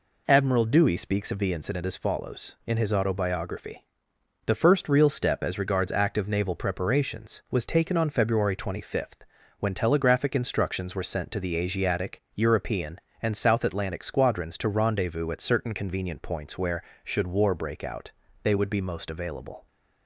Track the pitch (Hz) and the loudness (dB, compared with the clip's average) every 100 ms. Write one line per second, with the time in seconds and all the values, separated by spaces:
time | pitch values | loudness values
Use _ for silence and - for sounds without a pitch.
0 | _ _ - 139 135 123 113 147 143 85 | _ _ 4 4 6 2 4 6 4 2
1 | - 98 - 98 98 82 - 90 92 - | 0 -2 -2 -2 0 0 -4 -4 -4 -4
2 | 101 87 - - - - - 113 107 101 | -2 -2 -6 -12 -14 -14 -4 -2 2 2
3 | 98 95 90 87 85 85 - - _ _ | 0 0 -2 -2 -4 -8 -10 -14 _ _
4 | _ _ _ _ - 110 170 190 - 143 | _ _ _ _ -2 4 6 6 4 6
5 | 151 - 87 73 76 92 98 95 92 101 | 6 4 0 0 -2 -2 0 0 0 0
6 | 101 107 101 104 98 87 107 92 95 135 | 0 0 -2 -2 -2 -2 -4 -2 0 0
7 | 135 - - - _ 127 - 165 165 170 | 0 -8 -12 -16 _ -2 2 0 2 0
8 | 156 - 113 110 104 92 - 95 - 87 | 0 2 2 2 0 -2 -4 -6 -4 -6
9 | - - - _ _ _ 101 98 117 143 | -6 -16 -20 _ _ _ -4 0 2 4
10 | 131 123 139 127 120 - 87 - 92 95 | 4 2 2 -2 -2 0 0 -2 -4 -4
11 | 90 95 85 104 90 82 90 90 92 87 | -2 -4 -4 -4 -2 -2 -2 0 0 0
12 | 92 - _ - 113 110 - 101 78 82 | -4 -8 _ 0 2 2 2 -4 -4 -12
13 | _ _ 113 107 120 117 107 98 98 87 | _ _ -4 0 2 2 0 -2 -4 -4
14 | - 135 131 104 82 - 113 104 113 104 | -2 2 2 2 -6 -2 0 2 2 2
15 | 90 82 82 82 - 120 117 107 101 92 | -2 -2 -4 -4 0 0 0 -4 -4 -2
16 | 92 73 - 82 76 - 90 85 - - | -4 -6 -6 -6 -6 -4 -2 -2 -8 -18
17 | - - 90 92 104 85 76 - 65 55 | -4 -2 0 2 2 0 -4 -6 -8 -10
18 | - _ _ - 107 101 101 101 92 85 | -14 _ _ -4 0 2 2 0 -2 -6
19 | - 80 87 69 60 - _ _ _ _ | -8 -6 -6 -8 -10 -14 _ _ _ _